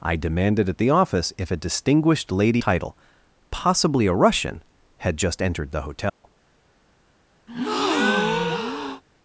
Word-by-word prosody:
"I 85 0 -1
demanded 90 +6 0
at 95 - -4
the 115 +5 +3
office 100 - +2
if 95 -3 -7
a 95 - -1
distinguished 145 - +1
lady 110 +5 +2
title, 120 - -1 0.5
possibly 175 - +2
a 90 - +2
Russian, - - +2 0.4
had - - -3
just 85 +2 -2
entered 85 -6 -3
the 75 - -4
hotel. 75 +1 -8
95 Hz, 115 wpm, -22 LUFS, 85-125 Hz, 0.5 s, the